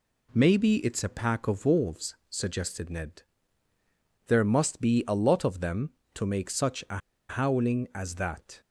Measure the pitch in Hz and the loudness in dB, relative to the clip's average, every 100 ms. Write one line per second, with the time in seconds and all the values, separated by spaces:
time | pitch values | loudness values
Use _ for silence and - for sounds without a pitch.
0 | _ _ _ 113 147 202 214 214 113 - | _ _ _ 4 6 6 4 2 -2 -4
1 | 101 - 113 113 - 101 135 170 101 80 | -8 -4 -4 -2 -2 -2 2 2 2 -6
2 | - - _ - 98 95 87 - 85 85 | -12 -14 _ -8 -6 -4 -6 -8 -8 -8
3 | 78 - _ _ _ _ _ _ _ _ | -8 -14 _ _ _ _ _ _ _ _
4 | _ _ - 117 104 127 156 - 117 117 | _ _ 2 4 4 2 0 0 2 2
5 | - 104 113 180 131 92 87 90 147 _ | 0 2 2 2 0 -2 -4 -4 -6 _
6 | _ - 98 101 92 - 135 - - 98 | _ -6 -2 -2 -4 -2 -2 -4 -10 -10
7 | _ _ - - 139 131 120 123 120 98 | _ _ -10 -4 0 2 2 0 -4 -8
8 | 92 87 92 80 - - _ | -8 -4 -6 -6 -16 -20 _